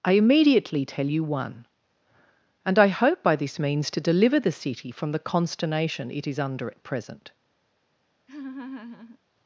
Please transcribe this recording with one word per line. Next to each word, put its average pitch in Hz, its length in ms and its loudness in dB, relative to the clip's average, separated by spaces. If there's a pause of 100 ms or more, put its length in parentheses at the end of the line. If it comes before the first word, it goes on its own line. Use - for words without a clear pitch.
I 180 100 2
immediately 220 720 4
tell 139 200 -4
you 156 180 0
one; 131 420 -6 (1000)
and 190 140 4
I 202 80 8
hope 240 340 2
by 165 140 2
this 143 240 -6
means 147 320 -2
to 160 100 -4
deliver 202 380 4
the 208 120 0
city 127 400 -8
from 151 200 -6
the 151 80 -4
consternation 160 920 -4
it 147 160 -8
is 143 120 -6
under 131 300 -6
at - 140 -18
present." - 480 -10 (2250)